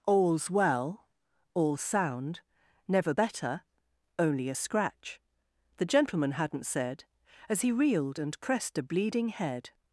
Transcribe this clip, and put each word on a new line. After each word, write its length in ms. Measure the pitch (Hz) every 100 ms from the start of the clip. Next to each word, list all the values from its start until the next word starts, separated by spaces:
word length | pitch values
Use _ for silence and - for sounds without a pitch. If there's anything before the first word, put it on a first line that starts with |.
"All's 440 | - 196 175 165 -
well, 580 | 196 185 123 135 196 _ _ _ _ _
all 240 | 180 156 143
sound, 640 | - 208 165 123 139 175 _ _ _ _ -
never 260 | 190 170
better, 520 | 147 220 - 127 151 _ _ _ _ _ -
only 320 | 160 139 131
a 60 |
scratch!" 680 | 131 - 214 185 _ - - _ _ _ _ _ -
the 100 | 175
gentleman 460 | 277 294 175 139
hadn't 340 | 139 156 - -
said, 380 | 147 123 135 - _ _ - -
as 140 | 214
he 100 | 247
reeled 480 | 233 294 190 139 139
and 220 | 147 -
pressed 380 | - 254 - -
a 60 |
bleeding 460 | 131 170 214 240 233
head. 420 | - 165 123 - _ _